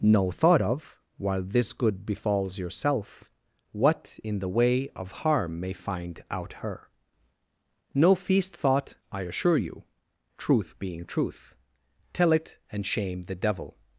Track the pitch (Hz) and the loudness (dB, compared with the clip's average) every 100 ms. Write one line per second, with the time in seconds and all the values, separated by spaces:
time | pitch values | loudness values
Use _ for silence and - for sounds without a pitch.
0 | 107 107 92 - 165 156 98 143 - - | 6 4 2 2 4 4 2 -2 -6 -20
1 | _ - 98 95 95 113 120 - 117 95 | _ -6 -2 -2 0 0 0 0 0 0
2 | 98 98 107 101 95 95 87 - 147 131 | -6 -4 0 0 -2 -6 -4 -2 0 -2
3 | 98 - - _ _ _ _ 104 135 165 | -6 -18 -20 _ _ _ _ 2 2 2
4 | - - 110 101 92 104 123 127 135 - | -8 -10 -4 -2 0 2 2 2 -2 -10
5 | 95 - 156 147 85 82 92 92 - 90 | -10 -4 0 0 0 -4 -6 -6 -6 -6
6 | 87 85 - 98 87 - 110 95 _ _ | -6 -10 -8 -6 -6 -8 -8 -8 _ _
7 | _ _ _ _ _ _ _ _ _ 135 | _ _ _ _ _ _ _ _ _ 4
8 | 170 185 - 190 - - 135 135 - - | 4 4 2 2 2 0 2 2 -2 -20
9 | _ 98 90 - 175 156 87 - - _ | _ -6 -6 0 2 2 0 -8 -18 _
10 | _ _ _ - - 123 - - 95 85 | _ _ _ -8 2 2 2 -8 -8 -6
11 | - - 123 - - _ _ _ _ _ | -4 -2 -2 -6 -20 _ _ _ _ _
12 | _ - 175 160 160 - _ 104 101 - | _ 0 4 4 0 -20 _ -6 -2 -2
13 | 95 90 90 92 107 95 76 _ _ | -2 -4 -6 -2 -2 -2 -8 _ _